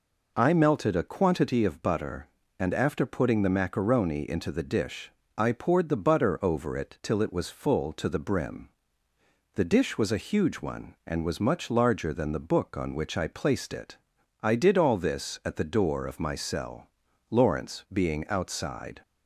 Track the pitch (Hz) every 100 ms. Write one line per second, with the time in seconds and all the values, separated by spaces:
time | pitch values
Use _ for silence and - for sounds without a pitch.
0 | _ _ _ - 127 170 151 151 113 87
1 | - - 190 175 143 123 101 76 98 78
2 | 73 67 - _ _ _ 92 95 139 -
3 | 143 - 123 110 98 95 92 - 101 127
4 | 90 73 71 85 90 76 71 107 65 -
5 | - _ _ - 113 120 - 180 160 135
6 | 92 156 117 78 95 78 78 65 - -
7 | - 107 107 87 - - 151 104 73 -
8 | 110 80 71 95 64 57 - _ _ _
9 | _ _ _ _ _ - 85 233 262 -
10 | 98 104 - 208 165 - 71 58 58 -
11 | - 82 82 82 107 170 - 117 120 107
12 | 82 73 76 76 73 165 - - 67 67
13 | 78 101 80 - 156 117 - - - -
14 | _ _ _ _ 110 120 175 190 151 104
15 | 82 71 - - - - 78 107 87 69
16 | 65 - 78 71 - 80 60 60 - _
17 | _ _ _ 110 123 67 - - - 95
18 | 87 76 - 98 85 - 80 58 60 58
19 | _ _